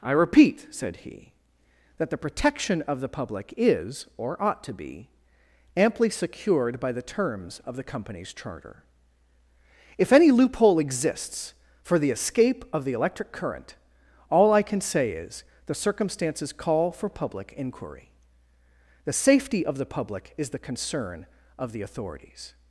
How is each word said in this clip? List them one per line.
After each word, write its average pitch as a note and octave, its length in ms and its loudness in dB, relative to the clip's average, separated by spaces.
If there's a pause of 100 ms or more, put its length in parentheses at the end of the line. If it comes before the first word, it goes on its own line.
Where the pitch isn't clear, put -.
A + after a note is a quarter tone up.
"I B2+ 80 -2
repeat," E3+ 600 6
said F2+ 240 -6
he, - 360 -18 (640)
"that D#3+ 120 -4
the D#3 80 -6
protection F#3+ 680 -2
of C#3 180 -4
the C3 80 -6
public A2 460 -8
is, C3+ 520 0 (100)
or C3 240 -6
ought G3+ 220 -4
to A#2+ 100 -12
be, D2+ 380 -14 (640)
amply A3+ 320 2
secured C3+ 720 -2
by C3 120 -4
the B2 120 -6
terms G#2+ 640 -6
of B2 100 -10
the C3+ 80 -10
Company's G2 500 -12
charter. - 500 -16 (1120)
If F3+ 140 2
any D4 200 10
loophole A#3 480 6
exists C3+ 760 -4 (300)
for F3 160 2
the C#3+ 120 2
escape A#3+ 640 2
of D3+ 100 -4
the C3 100 -2
electric D3+ 380 -4
current, F#2+ 440 -8 (540)
all G3 220 6
I G#3 120 4
can G3+ 180 -2
say C3 300 0
is, E2 320 -10 (240)
the D3 80 -4
circumstances F3 760 -4
call E3 400 0
for G3+ 160 -8
public G#2 480 -10
inquiry. F#2 560 -10 (960)
The C#3+ 80 -4
safety C4+ 520 4
of C#3+ 120 -2
the C3+ 80 -4
public G2+ 520 -8
is C#3+ 120 -6
the C3 100 -8
concern G2+ 680 -8 (320)
of B2+ 120 -6
the G#2+ 120 -8
authorities." - 720 -12 (140)